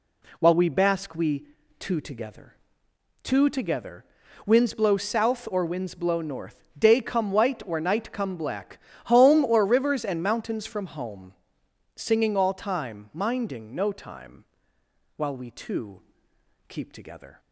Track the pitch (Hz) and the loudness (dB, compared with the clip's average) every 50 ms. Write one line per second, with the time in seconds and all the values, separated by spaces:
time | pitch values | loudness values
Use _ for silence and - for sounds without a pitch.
0 | _ _ _ _ _ - - _ 160 170 170 170 180 170 135 175 190 196 196 185 | _ _ _ _ _ -20 -6 _ 4 6 6 6 2 2 2 2 2 2 2 0
1 | - - - 160 170 156 147 135 - - _ _ _ _ _ _ - - 185 156 | -4 -10 -4 -2 0 0 0 -2 -6 -14 _ _ _ _ _ _ -6 -4 -4 -4
2 | - - 139 113 110 107 104 98 98 - _ _ _ _ _ _ _ _ _ _ | -4 -8 -10 -10 -10 -12 -12 -18 -20 -20 _ _ _ _ _ _ _ _ _ _
3 | _ _ _ _ _ - 254 269 285 285 285 269 208 175 151 127 101 90 87 90 | _ _ _ _ _ 0 2 2 2 2 0 -2 -4 -2 -4 -4 -4 -12 -16 -16
4 | _ _ _ _ _ - - - - 196 220 233 247 220 - - 214 208 202 196 | _ _ _ _ _ -20 -20 -12 2 4 4 4 4 2 0 0 2 2 2 2
5 | - - - 226 214 240 254 - - - 190 185 175 160 175 185 190 180 - 175 | 0 -2 0 2 2 2 0 -2 -6 -4 -2 -2 0 0 -2 -4 -6 -8 -6 -4
6 | 170 175 170 170 160 151 135 120 92 107 - _ _ _ _ 143 220 214 226 262 | -2 -2 -2 -2 -2 -4 -6 -6 -8 -10 -14 _ _ _ _ 4 6 6 6 6
7 | - - - 240 220 202 190 208 226 277 262 - - 185 165 156 160 180 202 233 | 2 -2 -2 -2 -2 2 2 2 2 2 0 -4 -6 -4 -4 -2 0 0 0 0
8 | 226 - - - 202 190 185 160 160 139 107 101 95 _ - _ _ - - - | -2 -8 -6 -4 -4 -4 -4 -4 -4 -4 -4 -6 -10 _ -20 _ _ -20 -20 -20
9 | - - 240 247 254 277 311 311 285 - 226 226 202 190 233 269 254 285 285 247 | 0 4 8 8 8 8 8 6 4 4 4 4 4 4 2 2 2 0 -2 -2
10 | - 208 175 165 170 196 226 233 214 - 226 220 - - - 214 196 165 139 151 | -2 -4 -2 -2 0 0 -2 -2 -2 -6 -8 -6 -8 -8 -8 -8 -8 -8 -8 -8
11 | 127 113 104 95 92 92 _ _ _ _ _ _ _ _ _ _ _ _ _ - | -8 -8 -10 -12 -16 -18 _ _ _ _ _ _ _ _ _ _ _ _ _ -14
12 | - - 226 220 226 214 208 196 190 185 190 190 - 202 190 165 139 120 107 104 | -2 0 0 2 2 0 2 2 2 0 0 -4 -6 -4 -4 -4 -4 -6 -8 -12
13 | 104 107 - 160 196 226 247 254 240 170 139 113 110 107 120 160 196 214 196 - | -16 -14 -8 -4 -4 -2 -2 -4 -4 -6 -6 -10 -10 -10 -6 -4 -4 -4 -4 -6
14 | - - 78 65 65 60 64 - - _ _ _ _ _ _ _ _ _ _ _ | -12 -14 -14 -14 -16 -18 -20 -20 -20 _ _ _ _ _ _ _ _ _ _ _
15 | _ _ _ - 151 143 139 123 127 120 _ - - - 214 151 113 101 95 92 | _ _ _ -6 -6 -6 -4 -8 -10 -12 _ -14 -10 -6 -6 -6 -6 -8 -14 -18
16 | _ _ _ _ _ _ _ _ _ _ _ _ _ _ - 156 - - - - | _ _ _ _ _ _ _ _ _ _ _ _ _ _ -10 -10 -10 -10 -14 -18
17 | 95 - 82 82 - 69 - _ _ _ | -16 -16 -16 -16 -16 -20 -20 _ _ _